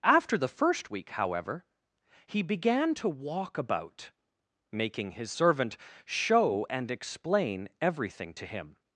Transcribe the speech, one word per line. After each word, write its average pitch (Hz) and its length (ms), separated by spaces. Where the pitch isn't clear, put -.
After 247 320
the 131 120
first - 420
week, 101 220
however, 95 540
he 208 160
began 233 540
to - 140
walk 151 500
about, 85 500
making 107 400
his 110 200
servant 139 480
show 160 640
and 127 200
explain 123 800
everything 120 520
to - 120
him. 80 320